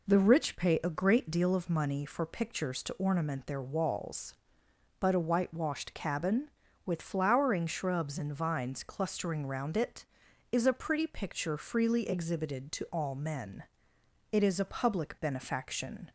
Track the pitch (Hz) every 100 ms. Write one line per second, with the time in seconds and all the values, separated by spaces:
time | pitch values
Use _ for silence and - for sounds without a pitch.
0 | - 196 196 294 - - 175 160 175 156
1 | 185 233 - 165 180 185 170 160 143 139
2 | 143 - 160 - 208 - 139 127 - -
3 | 190 185 151 135 123 139 131 156 160 104
4 | - - - - _ _ _ _ _ _
5 | 190 185 160 170 185 165 156 143 - -
6 | 160 143 175 226 302 _ _ _ - 165
7 | - 190 190 247 277 185 165 - 185 180
8 | 147 143 147 143 165 156 123 135 - -
9 | 185 - 175 156 139 135 143 180 240 -
10 | - _ _ _ _ 247 240 254 - 302
11 | 320 - 196 - 165 151 - 233 226 233
12 | - 180 165 165 151 131 139 - - 170
13 | 143 135 151 147 95 - - _ _ _
14 | _ _ _ 214 202 180 196 - - 196
15 | 151 - 151 131 - 131 - - 139 -
16 | -